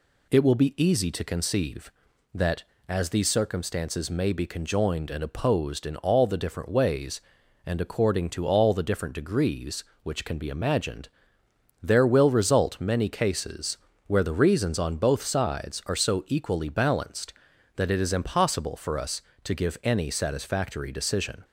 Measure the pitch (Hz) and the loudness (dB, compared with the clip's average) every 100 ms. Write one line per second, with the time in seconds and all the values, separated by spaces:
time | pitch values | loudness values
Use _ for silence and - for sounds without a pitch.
0 | _ _ _ 131 143 117 135 - 170 147 | _ _ _ 4 6 4 2 4 2 2
1 | 87 - - 87 - 104 76 62 - _ | 0 -4 -4 -2 0 -2 -2 -6 -16 _
2 | _ _ _ 92 87 80 - _ - 92 | _ _ _ 0 0 0 -8 _ -6 -2
3 | 85 107 98 113 107 90 - 90 82 90 | 0 0 2 0 0 -4 -4 -4 -4 -4
4 | 80 85 95 90 85 - 82 101 107 82 | -4 -2 0 0 -4 -4 -2 0 2 0
5 | 78 76 78 - 131 95 71 73 76 78 | -4 -6 -8 -2 0 2 0 -6 -8 -4
6 | 90 123 120 95 90 - - 110 123 69 | 2 2 2 0 -4 -6 -4 0 0 0
7 | 67 - _ _ _ _ - 87 - - | -6 -12 _ _ _ _ -6 -4 -4 0
8 | 110 98 85 - 85 98 110 92 85 101 | 2 2 -2 -4 2 4 4 2 -2 -4
9 | 78 73 78 110 143 67 64 - - _ | -4 -8 -4 0 0 -2 -8 -10 -12 _
10 | 80 76 - 80 76 73 123 143 - 57 | -10 -8 -6 -6 -6 -4 -2 -2 -4 -12
11 | - _ _ _ _ _ _ _ 82 113 | -18 _ _ _ _ _ _ _ 4 4
12 | 127 131 143 123 98 135 82 - 92 117 | 6 6 6 4 4 4 4 -2 -2 0
13 | 104 - 110 90 - - - - _ _ | -2 0 0 0 -8 -10 -10 -10 _ _
14 | - 98 82 80 160 185 92 80 82 80 | 0 2 2 4 4 4 2 0 -2 2
15 | 117 135 - 139 110 71 - - - 90 | 2 2 0 -2 0 -4 -8 -10 -6 -2
16 | - 95 - 147 - 87 78 78 135 98 | 0 0 -2 -4 -2 -2 -2 0 2 0
17 | - - - _ _ _ _ - 92 95 | -4 -10 -14 _ _ _ _ -4 0 2
18 | 92 92 - 175 165 - 78 - - 76 | 2 0 0 2 2 0 -6 -8 -6 -4
19 | - - _ _ - 92 87 - 117 113 | -4 -8 _ _ -6 -2 -2 -2 -2 0
20 | 78 - 78 71 - 98 95 - 69 67 | -2 -4 -4 -4 -4 -4 -4 -6 -8 -6
21 | - 104 - - - | -2 -2 -4 -10 -18